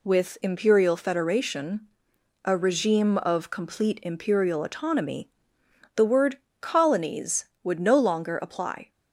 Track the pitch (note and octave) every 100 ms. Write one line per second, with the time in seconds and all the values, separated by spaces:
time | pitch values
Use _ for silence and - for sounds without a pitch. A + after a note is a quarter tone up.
0 | G3 F#3 F#3 - G3 F3+ G#3+ G3+ F3+ E3+
1 | - F3 E3 G#3+ B3+ D3 D3 G#3 - _
2 | _ _ _ _ - F#3 F#3 E3+ G#3+ G#3+
3 | G#3 G3 - E3+ E3 - E3 - G#3+ -
4 | - E3 - G3+ F#3 D#3+ D#3+ - D#4 D4+
5 | C#3 C3+ - _ _ _ _ _ _ -
6 | A3 B3+ C#4 C4+ _ _ - E4 D#4+ G#3
7 | D#3 - E3+ - - _ F3+ E3+ F3+ C#4+
8 | A3+ E3 E3 E3+ E3+ - F3+ - - _
9 | _